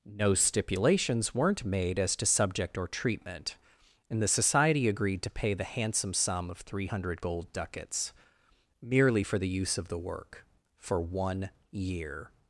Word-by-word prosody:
No 105 -1 +1
stipulations 105 - +3
weren't 190 +4 +2
made 95 -1 -2
as 95 -1 +2
to 115 - -3
subject 100 -2 +3
or - - -3
treatment, - - -4 0.5
and 110 - -2
the 105 - +1
society 145 +3 +5
agreed 100 -3 -1
to - - -3
pay 105 -3 -2
the 95 - -4
handsome 110 -6 -1
sum 90 -2 +1
of 90 0 -12
three 100 -1 -7
hundred 90 -4 -5
gold 85 -1 -6
ducats, - - -5 0.7
merely 130 -4 +4
for 105 - -1
the 95 -1 -2
use 95 0 -1
of 85 - -6
the 85 - -5
work 85 - -11 0.3
for - - -3
one 95 +2 -4 0.2
year. 95 -6 -7
100 Hz, 160 wpm, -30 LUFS, 95-110 Hz, 0.7 s, society